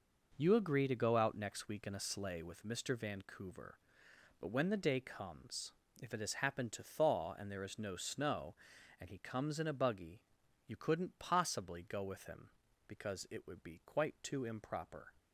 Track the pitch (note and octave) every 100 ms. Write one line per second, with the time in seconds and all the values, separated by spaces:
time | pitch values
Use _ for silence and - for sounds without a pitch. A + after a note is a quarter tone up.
0 | _ _ _ - D#3+ A3+ F3+ C#3 C3+ A#2
1 | A#2 A#2 A2 - G2+ - - G#2 G#2 G2
2 | - - G2 F2 E2 - G#2 A#2 - A#2+
3 | G#2+ G2 - - F#2+ D#2 G1+ - _ -
4 | - - - _ F2 A#2+ F3 G#3 D#3+ C3
5 | - - F#2 C#2+ - - - _ _ -
6 | A#2 A2 G#2 - C#3 - A#2+ - - -
7 | D#3 G2+ D#2+ E2+ G2+ G2 G2 - G#2+ F2+
8 | - - D3 G2 D2 - - - - -
9 | F2 F2+ - B2+ D3+ D3+ D#3+ C3+ C3 G2
10 | E2 F#2+ _ _ _ _ - A2 - D#3+
11 | F3+ - - F3+ E3+ - F2+ F2 F2+ G#2
12 | G2 F#2+ - D#2 D#2+ _ _ _ - G#2
13 | G#2 F#2+ - A2 - F2+ F2 E2+ - -
14 | D3+ - - C#3 A#2 A2 - F2+ D#2+ C#2+
15 | - _ _